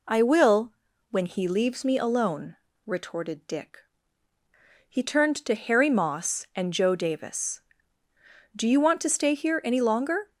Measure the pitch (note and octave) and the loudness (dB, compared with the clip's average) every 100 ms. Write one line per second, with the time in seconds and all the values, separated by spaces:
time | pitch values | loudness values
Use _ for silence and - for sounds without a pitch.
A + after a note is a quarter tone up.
0 | - A3+ A#3+ D#4+ C4+ G#3 A#3 _ _ _ | 0 2 4 6 6 6 0 _ _ _
1 | _ G#3 F3+ - F3+ F#3 B3 B3 C4 C4 | _ -4 -2 -4 -2 0 -2 -2 -2 0
2 | A#3 A#3+ G#3+ D3 D3 - _ _ - F3+ | 0 0 -2 -4 -10 -18 _ _ -8 -8
3 | - E3+ E3 D#3 - D#3 - - _ _ | -6 -8 -8 -10 -8 -10 -10 -20 _ _
4 | _ _ _ _ _ _ _ _ _ - | _ _ _ _ _ _ _ _ _ -6
5 | B3+ D4 D4+ C#4+ - A3+ - A#3 D4 A3+ | 0 2 2 0 -2 -4 2 2 4 2
6 | D#3+ D3 - - - - F3+ E3+ F#3 F3+ | 0 -4 -6 -8 -8 -6 -4 0 0 2
7 | E3+ D#3 - - - - _ _ _ _ | -4 -6 -10 -8 -8 -10 _ _ _ _
8 | _ _ _ - _ G#3 A3+ C#4 D4+ E4 | _ _ _ -20 _ -4 2 4 4 2
9 | D#4+ - D4 D4 D#4+ D#4+ - B3+ A#3 A3 | -2 0 0 0 -2 -2 -2 0 0 0
10 | C#4 F4+ G#4 _ | -2 -4 -6 _